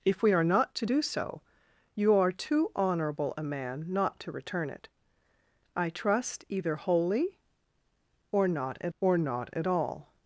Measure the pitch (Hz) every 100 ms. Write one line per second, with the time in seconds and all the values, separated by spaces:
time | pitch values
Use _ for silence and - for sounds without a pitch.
0 | 190 196 220 185 165 190 - - 208 277
1 | 302 - - - _ _ _ _ _ -
2 | 208 202 185 185 - 302 320 - 190 170
3 | 156 151 143 - 151 143 127 135 165 185
4 | 190 - - 135 - 180 147 - - _
5 | _ _ _ _ _ _ _ - 170 165
6 | 208 220 - - - 190 170 151 - 170
7 | 175 214 359 _ _ _ _ _ _ _
8 | _ _ _ 202 190 160 131 127 175 -
9 | 190 180 151 123 120 - 175 180 135 -
10 | - _